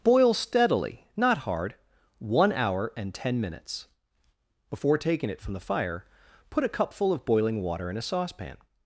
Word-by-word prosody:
Boil 245 0 +8
steadily, 240 +2 +2
not 245 +1 +4
hard, - - -4 0.4
one 165 - +4
hour 95 - -1
and 100 -4 -6
ten 125 +3 -2
minutes. 95 -8 -6 0.8
Before 145 +2 +2
taking 160 -2 -1
it - - -7
from 100 -1 -8
the 95 - -7
fire, 90 -2 -3 0.4
put - - 0
a - - +1
cupful 195 -2 0
of 145 -8 -5
boiling 110 -2 +2
water 90 0 -4
in 90 - -5
a - - -5
saucepan. 180 +6 -4
125 Hz, 165 wpm, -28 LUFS, -, 0.8 s, Boil